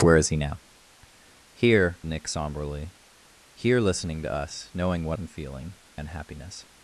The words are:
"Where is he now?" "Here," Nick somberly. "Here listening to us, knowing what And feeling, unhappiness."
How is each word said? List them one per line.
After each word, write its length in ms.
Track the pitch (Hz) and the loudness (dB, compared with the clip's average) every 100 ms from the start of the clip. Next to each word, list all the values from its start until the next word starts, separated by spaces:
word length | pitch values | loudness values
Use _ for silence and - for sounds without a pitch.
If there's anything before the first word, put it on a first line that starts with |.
"Where 160 | 85 80 | 10 8
is 120 | 76 | 6
he 80 | 78 | 0
now?" 220 | 71 - _ _ _ _ - _ - - _ | -2 -8 _ _ _ _ -20 _ -20 -20 _
"Here," 460 | - 120 110 90 85 | 0 4 6 4 0
Nick 220 | 80 78 - | -8 -6 -6
somberly. 640 | 82 76 73 73 73 82 - _ _ _ _ _ | -6 -4 -4 -6 -6 -10 -14 _ _ _ _ _
"Here 260 | - 117 123 | -4 0 2
listening 440 | 101 87 90 80 | 2 0 -4 -6
to 80 | 78 | -4
us, 400 | 73 71 - - | -4 -6 -10 -10
knowing 320 | 87 90 87 | -4 -2 0
what 120 | 80 80 | -2 -4
And 120 | 82 | -6
feeling, 460 | - 69 67 76 98 _ - | -10 -12 -10 -14 -16 _ -12
unhappiness." 680 | 76 78 71 73 78 - - _ | -10 -10 -12 -14 -14 -18 -20 _